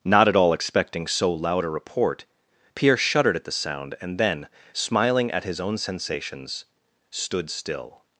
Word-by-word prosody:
Not 105 +3 +7
at 105 - +4
all 90 -4 +7
expecting 80 +1 -1
so 90 - +2
loud 85 +2 -1
a 85 - -3
report, 80 - -2 0.5
Pierre - - +5
shuddered - - +4
at - - -8
the - - -10
sound 70 -1 -4
and 90 0 -8
then, 90 -10 +1 0.3
smiling 125 0 +2
at 90 - -2
his 90 -3 -6
own 105 +4 -3
sensations, 90 -8 -6 0.4
stood 90 -5 -4
still. - - -7
90 Hz, 160 wpm, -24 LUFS, 80-100 Hz, 0.5 s, Not